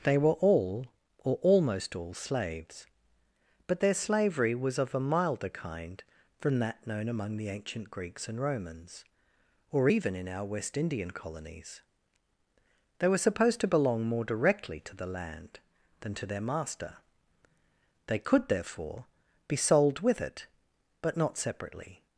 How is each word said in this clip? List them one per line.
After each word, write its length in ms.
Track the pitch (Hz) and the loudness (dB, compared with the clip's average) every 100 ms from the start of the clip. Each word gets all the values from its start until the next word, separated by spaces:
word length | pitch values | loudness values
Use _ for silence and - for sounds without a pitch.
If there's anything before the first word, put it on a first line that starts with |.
They 140 | 147 143 | 4 4
were 160 | 151 | 4
all, 540 | 165 190 175 92 104 127 _ _ _ | 4 6 6 4 -4 -8 _ _ _
or 180 | 135 131 | -2 2
almost 540 | 180 196 147 95 - | 6 6 6 0 -4
all, 180 | 92 85 | -8 -8
slaves, 760 | 92 - 135 90 80 80 - - _ _ _ _ _ _ _ - | -10 -4 -2 -2 -6 -10 -18 -20 _ _ _ _ _ _ _ -4
but 120 | 180 | 2
their 140 | 196 | 2
slavery 600 | 190 - 214 208 156 113 | 2 0 2 2 4 2
was 240 | 120 131 127 | 2 -2 0
of 160 | 131 | -2
a 40 | 135 | 0
milder 500 | 135 160 175 123 95 | 0 2 2 -2 -4
kind 540 | - 90 82 82 95 - _ _ _ | -6 -8 -8 -10 -12 -18 _ _ _
from 200 | 147 131 | 0 2
that 260 | 113 - 117 | 0 -4 -6
known 200 | 107 113 | -4 -2
among 300 | 117 104 107 | -2 -4 -4
the 120 | 107 | -4
ancient 420 | 101 - - 95 | -6 -8 -10 -8
Greeks 360 | - 90 - - | -8 -10 -10 -10
and 140 | 113 | -4
Romans, 640 | 143 127 85 82 87 - - _ _ _ _ _ _ | -2 -4 -6 -12 -16 -20 -20 _ _ _ _ _ _
or 180 | 143 131 | 2 4
even 280 | 220 110 | 4 0
in 140 | 92 92 | -4 -6
our 160 | 92 | -6
West 320 | 101 104 - 139 | -4 -6 -4 -2
Indian 340 | 165 131 90 | -2 -2 -6
colonies. 680 | - 82 80 80 82 - - _ _ _ _ _ _ _ _ _ _ _ _ | -8 -10 -10 -12 -14 -16 -20 _ _ _ _ _ _ _ _ _ _ _ _
They 100 | 180 | 2
were 80 | 190 | 4
supposed 440 | 226 208 233 233 | 2 4 2 2
to 60 | 202 | 2
belong 380 | 160 139 113 | 4 4 2
more 200 | 113 117 | 0 0
directly 560 | 110 110 156 202 - 78 | -2 2 2 2 -6 -12
to 140 | - | -12
the 120 | 92 92 | -10 -8
land 520 | 90 82 78 85 - _ _ _ _ | -6 -8 -10 -14 -20 _ _ _ _
than 140 | 110 | -8
to 120 | 98 98 | -8 -6
their 140 | 101 | -4
master. 560 | 110 156 143 - - - _ _ _ _ _ _ _ _ _ _ - | -2 -4 -4 -8 -12 -14 _ _ _ _ _ _ _ _ _ _ -4
They 120 | 110 | -4
could, 300 | - 269 - | 2 2 4
therefore, 560 | 95 - - 78 - - _ _ _ - | -2 -2 -8 -8 -10 -14 _ _ _ -6
be 100 | 147 | -2
sold 420 | - 151 147 139 | 4 6 6 4
with 220 | 220 233 | 0 0
it, 260 | 73 - - _ _ _ _ _ | -4 -8 -20 _ _ _ _ _
but 160 | 165 165 | -4 0
not 200 | 156 - | -2 0
separately. 680 | 127 - 85 87 87 92 _ | -6 -6 -10 -12 -18 -20 _